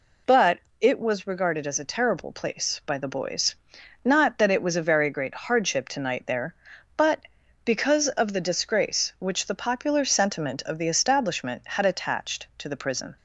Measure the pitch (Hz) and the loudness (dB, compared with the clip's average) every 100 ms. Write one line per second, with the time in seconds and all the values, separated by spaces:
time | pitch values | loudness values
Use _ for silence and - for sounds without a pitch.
0 | _ _ - 254 185 - _ _ 226 269 | _ _ 4 6 6 2 _ _ 4 4
1 | 226 202 196 185 180 156 143 143 143 - | 0 -2 -4 -2 0 0 -4 -6 -6 -2
2 | 240 185 - - 147 - - - - 139 | 0 0 -6 -8 -8 -4 -6 -6 -6 -4
3 | 135 135 - - - - _ - - - | -4 -6 -6 -2 -4 -4 _ -20 -20 -4
4 | 240 294 285 - 208 190 180 170 160 156 | 2 4 4 4 4 4 2 0 2 4
5 | 147 135 135 - - 240 190 139 - - | 2 0 -6 -8 0 0 2 -2 -4 -6
6 | 135 127 - 127 139 _ - - _ - | -4 -4 -4 -4 -4 _ -20 -20 _ 2
7 | 311 - - _ _ _ - 226 254 302 | 2 2 -6 _ _ _ -2 0 2 2
8 | 285 - 220 196 175 170 - 214 - - | 2 0 -2 -2 -2 -4 0 0 0 -2
9 | - _ 185 190 - 196 240 247 294 294 | -4 _ -4 -4 -4 -4 -4 -2 0 0
10 | 262 - 202 190 147 127 - 160 165 160 | 2 2 2 0 -6 -6 -8 -4 -2 0
11 | - 277 208 - 127 120 - - 196 185 | 2 2 0 -4 -6 -10 -8 0 0 0
12 | - 123 - - - - 151 143 139 127 | -4 -4 -4 -10 -10 -14 -10 -6 -4 -4
13 | - - | -8 -14